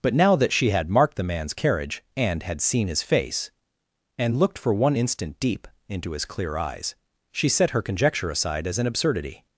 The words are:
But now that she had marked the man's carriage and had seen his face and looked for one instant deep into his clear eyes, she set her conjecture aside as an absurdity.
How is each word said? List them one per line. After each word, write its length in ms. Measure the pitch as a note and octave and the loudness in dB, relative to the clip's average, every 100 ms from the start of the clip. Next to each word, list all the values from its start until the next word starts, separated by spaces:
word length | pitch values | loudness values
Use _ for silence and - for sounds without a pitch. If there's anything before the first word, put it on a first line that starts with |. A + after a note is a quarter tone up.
But 120 | B2+ | 2
now 220 | A#2+ G3 | 4 6
that 160 | F3 A#2+ | 6 4
she 200 | - A#2+ | 2 2
had 180 | G2 D#2+ | 2 2
marked 260 | A2 D3+ | 4 4
the 80 | - | 2
man's 300 | F2+ E2+ D2+ | -4 -4 -6
carriage 500 | - D3+ F2 C#2+ - _ - | -2 0 0 -4 -10 _ -2
and 260 | A2+ E2+ | -2 -2
had 180 | F#2 D#2 | -4 -2
seen 260 | - B2 G2 | 0 0 0
his 160 | D#2 | -4
face 480 | - C#3 B1+ - - _ _ _ _ _ _ - | 0 0 0 -6 -8 _ _ _ _ _ _ -4
and 220 | A#2+ A#2+ | -2 2
looked 180 | G3 - | 0 0
for 160 | B2 | -2
one 220 | G2+ C3+ | 2 2
instant 460 | C3+ A#2+ - D#2+ - | 2 0 -2 -6 -2
deep 280 | C3 - - _ - | -2 -2 -8 _ -8
into 240 | F#2+ E2+ | -6 -4
his 140 | D2+ | -6
clear 320 | - - E2+ D#2 | -6 -6 -4 -2
eyes, 380 | D#2 G1+ - - _ _ _ | -4 -6 -10 -12 _ _ _
she 180 | - D3+ | -2 0
set 220 | - F3 | 2 2
her 100 | A#2+ | 2
conjecture 480 | G#2 F#2 C#3+ - E2+ | -2 2 2 2 -4
aside 380 | D2+ E2 D#2 E2+ | -2 -2 -2 -2
as 120 | F#2+ | -2
an 80 | A#2+ | -2
absurdity. 560 | A#2 E3 G2+ C#2 - _ | 0 0 0 -4 -12 _